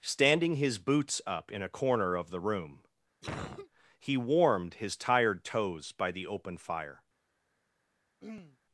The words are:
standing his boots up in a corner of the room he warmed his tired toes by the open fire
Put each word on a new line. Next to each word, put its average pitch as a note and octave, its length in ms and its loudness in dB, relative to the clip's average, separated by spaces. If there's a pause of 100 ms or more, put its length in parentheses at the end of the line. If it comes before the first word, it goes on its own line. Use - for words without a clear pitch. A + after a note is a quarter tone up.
standing E3 540 4
his C3+ 240 0
boots - 480 0
up F#2 240 -6
in G2+ 100 -6
a F#2 80 -6
corner A2 460 2
of F2 160 -4
the F2+ 80 -6
room E2+ 420 -4 (1200)
he C#3 160 -2
warmed B2 600 4
his G2+ 200 -8
tired A#2 480 2
toes F#2+ 480 -4
by F#2 180 -4
the F2+ 160 -8
open F2+ 300 -8
fire D#2+ 480 -10 (1700)